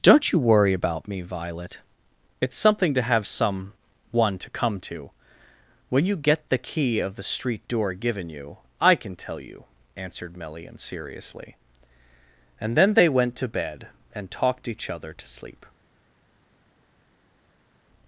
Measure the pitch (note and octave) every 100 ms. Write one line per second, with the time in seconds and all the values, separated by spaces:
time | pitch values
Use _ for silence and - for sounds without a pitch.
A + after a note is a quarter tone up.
0 | - D4 - E3+ A#2+ G#2+ G2+ F#2 F2 E2
1 | - F#2+ F2+ F2+ E2+ E2+ F2 - _ _
2 | _ _ _ _ C3 - G#3+ G#3+ E3+ B2+
3 | A#2 A#2 G#2 - G#2+ F#2+ G2 - _ _
4 | _ A#2 A2 F#2+ - - B2 G2 - E2+
5 | C#2+ _ _ _ - _ _ _ _ C3
6 | F3+ F#3+ C#3+ D3+ _ - - - C3 A2
7 | F#2 G2+ - - B2+ A2 - A#2 G2+ F#2
8 | A#2+ G#2 E2+ D2+ C#2 - _ _ F3 F3+
9 | G2+ F2+ - D#2+ B1 G1+ - _ _ -
10 | F#2 - F2 F2+ D#2+ D#2+ E2+ E2 - F2
11 | D2 - - - - _ _ _ _ _
12 | _ _ _ _ _ _ A2+ A#2+ G3 G3
13 | E3+ B2+ B2 - A#2 F#2+ E2 D2+ - _
14 | _ G#2+ F#2+ - B2+ B2+ - G#2+ - E2+
15 | D#2+ D#2+ - - A#1+ A#1+ - _ _ _
16 | _ _ _ _ _ _ _ _ _ _
17 | _ _ _ _ _ _ _ _ _ _